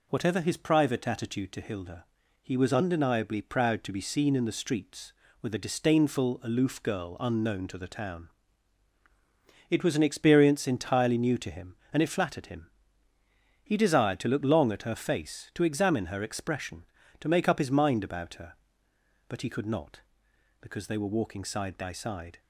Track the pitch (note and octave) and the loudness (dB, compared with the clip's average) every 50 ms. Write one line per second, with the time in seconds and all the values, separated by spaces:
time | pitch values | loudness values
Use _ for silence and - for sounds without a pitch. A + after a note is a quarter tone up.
0 | _ _ - C3 - F3 F3 G3 D3+ F3+ E3 - _ - E3 D#3 D3 B2 B2 A2 | _ _ -4 0 0 0 0 2 0 0 -2 -2 _ 2 4 4 4 4 0 -2
1 | - B2 A2 - A2+ - - G#2 F#2+ - - G#2+ - - A2+ G2 F#2 F#2 E2+ E2+ | -2 -4 -4 -4 -6 -8 -6 -8 -8 -8 -10 -14 -10 -10 -10 -10 -10 -12 -14 -16
2 | - _ _ _ _ _ _ _ _ - C3 B2+ C3 A#2+ C#3 B2+ F#3 F3+ F3 D#3 | -18 _ _ _ _ _ _ _ _ -4 2 2 4 4 4 4 4 2 2 2
3 | C#3+ B2+ B2 A2+ G#2+ - A2 G#2 - _ - C3+ A#2+ A#2 A2 G2 - - G2 G2+ | 2 2 2 0 0 -2 -4 -6 -6 _ 0 0 2 2 0 -2 -4 -8 -8 -6
4 | - - - D3+ D3 C#3+ C#3 C3 A#2+ A2 - - - - C3+ G2+ G2 _ - - | -6 -4 -2 0 2 2 2 2 0 -2 -4 -6 -4 -4 -4 -4 -4 _ -18 -20
5 | - - _ _ _ _ _ _ - A2+ G2 G#2 F#2 F#2+ - - - D#3+ D#3 D#3 | -20 -20 _ _ _ _ _ _ -8 -6 -6 -6 -6 -8 -10 0 2 4 6 6
6 | D#3 C#3+ - C#3+ C3 B2 B2+ - - A#2 A#2 B2 C3 B2+ - - - A#2+ G#2 F#2 | 4 4 2 0 0 0 -2 -4 -4 -2 0 2 2 0 -2 -4 -4 -4 -4 -2
7 | F2 F2 F2 - C3 B2 A#2 A2 A2 A2+ G#2 F#2 F#2 F2+ - F2+ F#2 F2+ - - | -6 -8 -8 -4 -2 -2 0 0 0 0 -2 -4 -6 -8 -8 -10 -12 -12 -10 -10
8 | G#2+ F#2+ F2 E2 E2+ E2 _ _ _ _ _ _ _ _ _ _ _ _ _ _ | -8 -8 -10 -12 -14 -20 _ _ _ _ _ _ _ _ _ _ _ _ _ _
9 | _ _ _ _ _ _ _ _ _ _ _ - _ _ F3 D#3+ - F3 C#3 D3+ | _ _ _ _ _ _ _ _ _ _ _ -20 _ _ -2 2 2 2 2 4
10 | D#3 C#3+ - - - D#3 D3+ D3 C#3+ C#3+ C#3+ C#3+ - C3+ B2+ A#2+ - - C3 B2+ | 2 2 0 4 8 8 10 10 10 8 6 2 0 -2 -2 -2 0 0 2 2
11 | B2 B2 A#2+ A#2+ A#2+ B2 B2 A2+ - - D#2+ F2+ F2+ F#2 - _ _ _ - D3 | 4 2 2 2 2 0 0 0 -2 -8 -10 -10 -14 -14 -18 _ _ _ 0 0
12 | D#3+ D3 - - F3+ C#3 - - - - F2 D#2 D#2+ _ _ _ _ _ _ _ | 0 2 0 -2 -2 -2 -4 -14 -12 -12 -14 -14 -14 _ _ _ _ _ _ _
13 | _ _ _ _ _ _ _ _ _ _ _ _ _ _ G#3+ G3+ A3+ F#3+ D#3+ C#3 | _ _ _ _ _ _ _ _ _ _ _ _ _ _ 2 2 4 4 6 4
14 | A2+ G2 F#2 - - A#2+ C3 D3 C#3+ C3+ D3+ E3 C#3+ A2+ G2+ - - A#2 A2 - | 4 4 0 -2 0 0 0 0 4 4 6 6 6 4 0 -2 -4 -8 -8 -6
15 | - - C#3+ F#2+ D#2 - - - - - _ - F3 E3 C#3+ C#3 G3 F#3+ D#3+ A2+ | -4 -4 -4 -4 -4 -10 -14 -16 -18 -14 _ 0 0 0 2 2 2 2 2 0
16 | F#2 D#2 G2+ G2 G#2 A2 - - - - D#3 C3+ - - D#2+ E2 - _ _ _ | -2 -4 -4 -6 -6 -6 -8 -10 -6 -6 -6 -6 -6 -12 -14 -16 -18 _ _ _
17 | _ _ _ _ - D3+ E3 F3+ E3+ - E3+ - D#3 B2 C3+ C#3+ D3 D3 B2+ G#2+ | _ _ _ _ -2 0 0 2 2 2 0 0 0 2 2 2 4 4 2 0
18 | F#2+ F2+ F2+ F2 E2+ - - - E2+ D#2+ - _ _ _ _ _ _ _ _ _ | -2 -4 -8 -8 -8 -10 -14 -18 -18 -20 -20 _ _ _ _ _ _ _ _ _
19 | _ _ _ _ _ _ C3 - - A#2 - B2+ G#2 G#2+ A2+ F#2 D2 - - - | _ _ _ _ _ _ -10 -8 -8 -6 -6 -6 -4 -4 -4 -6 -6 -10 -20 -20
20 | _ _ _ _ _ _ _ _ _ _ _ _ - G#2+ - A2 F#2 - A2 G#2+ | _ _ _ _ _ _ _ _ _ _ _ _ -18 -12 -10 -10 -8 -6 -4 -4
21 | G#2 G2+ G#2 A2+ G#2+ - - G2+ F#2 - - G#2 G2 F#2+ F#2 - F#2+ F#2 F2 - | -4 -2 -2 -2 -2 -4 -8 -12 -10 -6 -6 -6 -6 -6 -6 -8 -10 -10 -10 -8
22 | - A#2+ G2+ F2+ E2+ F2 - - _ | -8 -8 -8 -8 -12 -14 -18 -20 _